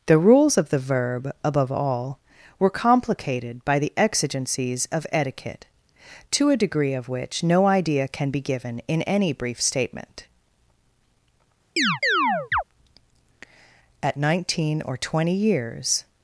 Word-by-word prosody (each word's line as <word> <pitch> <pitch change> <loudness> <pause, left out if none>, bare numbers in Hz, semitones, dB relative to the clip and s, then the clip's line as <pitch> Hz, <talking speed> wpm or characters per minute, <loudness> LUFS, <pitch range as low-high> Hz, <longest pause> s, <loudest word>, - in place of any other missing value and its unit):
The 160 - +8
rules 255 - +7
of 175 -7 +2
the 150 - +1
verb, 130 -1 -3
above 145 -3 0
all, 135 -1 -3 0.4
were 195 0 +4
complicated 140 - 0
by 145 0 +2
the 150 - -2
exigencies 130 - 0
of 160 -1 -5
etiquette 145 -5 -4 0.7
to 290 0 +4
a 280 - +4
degree 150 - 0
of 125 -1 -7
which 130 +6 -5
no 180 +4 +4
idea 160 -8 +1
can 140 +1 -4
be 140 +1 -3
given 125 -3 -6
in 160 0 0
any 195 -3 +1
brief 120 -2 -7
statement... - - -2 3.8
At 140 - -2
nineteen 155 0 -1
or 130 0 -7
twenty 160 +6 -1
years 190 - 0
145 Hz, 120 wpm, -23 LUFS, 130-180 Hz, 3.8 s, The